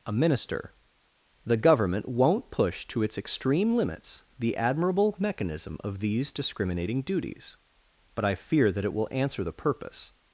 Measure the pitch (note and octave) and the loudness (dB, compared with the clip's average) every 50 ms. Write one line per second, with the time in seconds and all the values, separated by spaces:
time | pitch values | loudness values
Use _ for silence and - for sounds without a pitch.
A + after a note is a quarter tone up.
0 | _ - G#2 A2+ D3+ E3+ C#3+ A2 - - - - - - _ _ _ _ _ _ | _ -2 0 2 4 4 2 2 0 -4 -6 -6 -6 -8 _ _ _ _ _ _
1 | _ _ _ _ _ _ _ _ _ A#2 A#2 A2 G#2+ D#3+ D#3 A#2+ G#2+ F2+ F2 G#2 | _ _ _ _ _ _ _ _ _ 0 0 4 6 6 6 6 4 2 0 -2
2 | - - A#2+ A#2 B2+ D3 F#3+ A#3 - - - - A2 F2+ - - - - - A#2+ | -2 -4 2 4 4 4 4 2 -2 -6 0 2 2 2 0 -6 -12 -4 0 0
3 | G#2+ G#2 - A2+ - - - - - C3 C#3 E3+ G#3 A3+ A#3 A#3+ F#3 B2 - - | 0 0 -2 -6 -6 -6 -8 -2 0 2 2 4 2 2 2 2 0 0 -4 -8
4 | - - - - - _ _ - A#2+ A2+ - - A2+ A#2+ C#3 D#3 F3 F#3 F3+ F#3+ | -12 -14 -14 -14 -18 _ _ -2 -2 -2 0 0 0 0 2 2 0 2 2 2
5 | G3+ G#3+ - - F#3+ G#3 - - G#2 F2 D#2 D2+ - D2+ D#2+ - - G#2+ G2 F#2+ | 2 2 0 -2 -4 -4 -2 -2 -4 -4 -4 -6 -8 -8 -10 -6 -6 -6 -4 -2
6 | G#2 G#2 G#2 A#2 C#3 - - - G2+ - - - G2+ F#2 F2+ F2 F2 F#2+ A#2 C3+ | -2 0 0 0 -2 -2 -4 -4 -6 -4 -2 -2 -2 -2 0 -2 -2 -2 -2 -2
7 | C3+ - G3 F3 - - - - - - - _ _ _ _ _ _ _ _ _ | -2 -2 -2 -2 -2 -4 -10 -12 -16 -18 -18 _ _ _ _ _ _ _ _ _
8 | _ _ _ - G#2 G2+ G2 - - - D#3+ D#3 B2 G#2 F#2 G2+ G2 G2+ D#2 G#2+ | _ _ _ 0 0 0 0 -2 -2 0 4 4 4 4 4 2 -2 0 0 0
9 | A2 - - C3 C3+ C#3 - - F#2+ E2 - - - D3+ C3+ - - - - - | -2 -2 0 -2 -2 -2 -2 -4 -4 -4 -6 -2 -2 -2 -2 -2 -6 -12 -12 -12
10 | - - _ _ _ _ | -14 -14 _ _ _ _